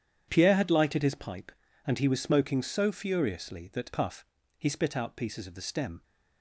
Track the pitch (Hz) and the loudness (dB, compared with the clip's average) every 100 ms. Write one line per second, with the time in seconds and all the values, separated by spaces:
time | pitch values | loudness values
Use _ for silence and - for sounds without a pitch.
0 | _ _ _ - 175 196 190 160 151 151 | _ _ _ 4 6 6 4 4 4 2
1 | 143 - - 92 - _ _ _ - 123 | 0 -2 -10 -10 -14 _ _ _ -4 0
2 | 135 127 - 147 139 135 123 - 208 196 | 2 0 4 2 4 -2 -2 -2 -2 -2
3 | 196 185 127 90 - 92 87 - - - | -4 0 0 -2 -10 -12 -8 -8 -6 -4
4 | 101 - _ _ _ _ 147 - 156 139 | -4 -6 _ _ _ _ -4 -2 -2 -2
5 | 117 - 117 - 95 92 - - 123 82 | -6 -6 -6 -6 -12 -10 -8 -6 -6 -8
6 | _ _ _ _ | _ _ _ _